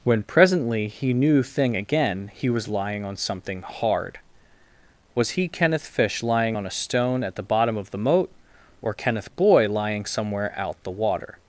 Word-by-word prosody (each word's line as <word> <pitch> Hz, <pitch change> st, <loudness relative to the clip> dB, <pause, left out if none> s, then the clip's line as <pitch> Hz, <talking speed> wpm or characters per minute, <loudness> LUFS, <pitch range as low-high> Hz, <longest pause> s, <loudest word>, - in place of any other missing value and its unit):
When 115 Hz, -3 st, +3 dB
presently 140 Hz, -, +4 dB
he 125 Hz, +5 st, -2 dB
knew 140 Hz, +2 st, +4 dB
thing 130 Hz, -2 st, 0 dB
again, 100 Hz, -, -1 dB
he 125 Hz, -, -2 dB
was 115 Hz, -2 st, -1 dB
lying 105 Hz, 0 st, -3 dB
on 100 Hz, 0 st, -8 dB
something 95 Hz, 0 st, -5 dB
hard. -, -, -2 dB, 1.0 s
Was 120 Hz, -2 st, +1 dB
he 185 Hz, 0 st, 0 dB
Kenneth 160 Hz, -2 st, +1 dB
Fish 105 Hz, +1 st, 0 dB
lying 115 Hz, -1 st, +1 dB
on 105 Hz, -2 st, -4 dB
a 95 Hz, -, -7 dB
stone 125 Hz, +3 st, 0 dB
at -, -, -6 dB
the 105 Hz, -, -7 dB
bottom 110 Hz, +3 st, +1 dB
of 100 Hz, -2 st, -8 dB
the -, -, -8 dB
moat, 165 Hz, -, +2 dB, 0.5 s
or -, -, -2 dB
Kenneth 110 Hz, -4 st, -3 dB
Boy 180 Hz, -, +6 dB
lying 105 Hz, 0 st, -2 dB
somewhere 105 Hz, -1 st, -3 dB
out -, -, -4 dB
the 95 Hz, -, -7 dB
water? 105 Hz, +4 st, -3 dB
115 Hz, 180 wpm, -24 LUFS, 105-130 Hz, 1.0 s, Boy